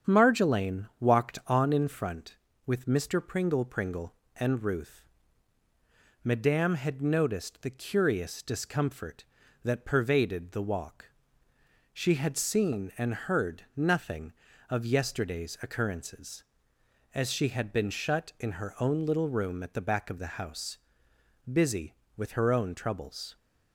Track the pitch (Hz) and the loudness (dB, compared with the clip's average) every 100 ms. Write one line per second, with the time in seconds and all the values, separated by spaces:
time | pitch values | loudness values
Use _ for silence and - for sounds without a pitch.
0 | - 202 240 233 175 110 95 95 104 _ | 6 8 8 6 4 4 0 -4 -8 _
1 | 120 117 120 - - 127 139 147 143 - | 6 6 4 -12 0 2 4 2 2 -2
2 | 95 82 - - _ _ - 123 127 135 | -6 -6 -12 -20 _ _ -4 -2 2 0
3 | - 175 - 185 180 143 123 - 95 87 | 2 -2 -2 -2 2 0 0 -4 -4 -4
4 | 85 _ _ - 123 131 107 87 71 - | -10 _ _ -2 0 0 0 -2 -6 -20
5 | _ _ _ _ _ _ _ _ _ _ | _ _ _ _ _ _ _ _ _ _
6 | _ _ 120 117 127 151 170 165 139 135 | _ _ -2 2 2 2 2 0 -2 -2
7 | 147 160 147 95 - _ 135 - - 202 | 0 2 0 -2 -8 _ -12 -10 -2 2
8 | 175 98 82 - - 120 - 143 143 - | 2 2 -4 -10 -8 -6 -4 -2 -2 -4
9 | 82 - - _ _ _ 117 120 - 139 | -14 -14 -20 _ _ _ -4 -4 0 0
10 | 120 143 107 90 87 104 101 101 76 _ | 4 2 2 -2 -6 -6 -2 -2 -4 _
11 | - _ _ _ _ _ _ _ _ - | -20 _ _ _ _ _ _ _ _ -2
12 | 180 151 151 135 - 214 196 110 95 - | 0 2 0 -2 0 2 2 -2 -6 -4
13 | 120 113 - 180 90 82 - - 165 180 | -2 -2 0 0 0 -6 -12 -2 2 2
14 | - 80 80 _ _ - - 123 117 135 | -2 -10 -10 _ _ -20 -4 -4 2 2
15 | 131 - 92 85 85 - - - 110 87 | 2 -4 -4 -4 -8 -10 -8 -2 -2 -2
16 | - 87 - - _ _ _ _ _ _ | -10 -16 -16 -18 _ _ _ _ _ _
17 | _ 135 127 - 139 127 104 117 104 - | _ -4 -4 0 -2 -2 -2 0 0 -2
18 | - 156 - _ 117 87 101 - 127 156 | -2 -2 -4 _ -6 -4 -8 -2 0 2
19 | 156 156 160 120 95 90 90 - 92 101 | 0 0 0 0 -2 -4 -6 -4 0 -2
20 | - 90 85 - 90 78 - - _ _ | -2 -8 -8 -8 -10 -8 -10 -12 _ _
21 | _ _ _ _ 123 135 156 101 76 _ | _ _ _ _ -2 2 2 0 -6 _
22 | _ - 104 - 113 123 98 87 113 95 | _ -8 -6 0 2 2 0 -4 -4 -4
23 | 69 - - - _ _ _ | -8 -12 -16 -16 _ _ _